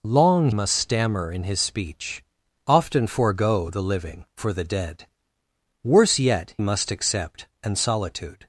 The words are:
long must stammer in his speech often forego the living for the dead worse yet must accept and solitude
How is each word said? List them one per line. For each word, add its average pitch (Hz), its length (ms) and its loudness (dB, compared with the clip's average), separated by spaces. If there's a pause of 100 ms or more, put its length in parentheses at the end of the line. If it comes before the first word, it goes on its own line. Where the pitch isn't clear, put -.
long 156 460 4
must 104 240 0
stammer 110 580 -2
in 92 120 -6
his 95 180 -4
speech - 640 -8 (440)
often 143 400 4
forego 104 640 0
the 101 140 -4
living 87 420 -6 (100)
for 110 160 -4
the 90 140 -4
dead 85 420 -6 (760)
worse 190 360 6
yet 117 400 0
must 101 320 -2
accept - 560 -6 (160)
and 101 160 -2
solitude 104 720 -4